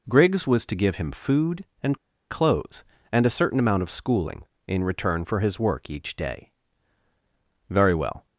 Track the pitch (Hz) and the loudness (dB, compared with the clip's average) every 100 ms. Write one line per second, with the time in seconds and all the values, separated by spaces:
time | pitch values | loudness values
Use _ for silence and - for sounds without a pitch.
0 | - 123 180 190 - 120 - 95 98 - | 4 6 6 2 0 0 0 0 0 0
1 | 78 - - 143 160 175 - _ 135 139 | -6 -6 0 0 0 -6 -12 _ -4 -4
2 | _ _ _ - 160 85 - - _ _ | _ _ _ 0 2 2 -4 -16 _ _
3 | _ 117 120 - 175 127 120 98 92 - | _ 2 2 2 0 2 2 0 -2 -4
4 | - 117 78 - - _ - 92 92 92 | -2 -2 -2 -10 -18 _ -6 -2 -2 -2
5 | 95 82 85 104 104 95 110 78 - 73 | -2 -2 -2 -2 -2 0 -2 -2 -8 -12
6 | - - 73 52 - _ _ _ _ _ | -10 -8 -8 -8 -14 _ _ _ _ _
7 | _ _ _ _ _ _ _ 92 98 82 | _ _ _ _ _ _ _ 2 4 2
8 | 65 - _ | -2 -8 _